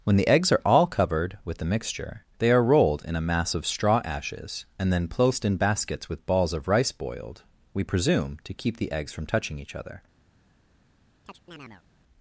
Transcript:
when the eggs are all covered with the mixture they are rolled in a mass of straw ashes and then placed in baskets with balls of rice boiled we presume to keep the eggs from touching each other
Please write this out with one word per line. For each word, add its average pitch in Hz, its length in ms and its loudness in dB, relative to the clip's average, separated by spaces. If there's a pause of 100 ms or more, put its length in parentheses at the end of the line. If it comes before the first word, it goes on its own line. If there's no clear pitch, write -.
when 101 120 4
the 98 120 4
eggs 165 240 4
are - 140 2
all 147 220 6
covered 85 580 0
with 82 140 -6
the 80 60 -4
mixture - 600 -4 (140)
they 117 120 4
are 123 120 6
rolled 113 420 4
in 82 100 -4
a 82 60 -2
mass 85 320 0
of 82 140 -4
straw 107 360 2
ashes - 640 -10 (140)
and 95 120 0
then 87 160 0
placed 127 380 0
in 101 120 0
baskets 101 520 -2
with 78 160 -8
balls 92 280 2
of 76 140 -6
rice 107 240 2
boiled 62 520 -12 (320)
we 98 80 -2
presume 90 600 0
to - 100 -12
keep - 220 -6
the - 140 -6
eggs 78 220 -6
from 78 140 -10
touching 92 320 -4
each - 160 -16
other - 260 -14 (2250)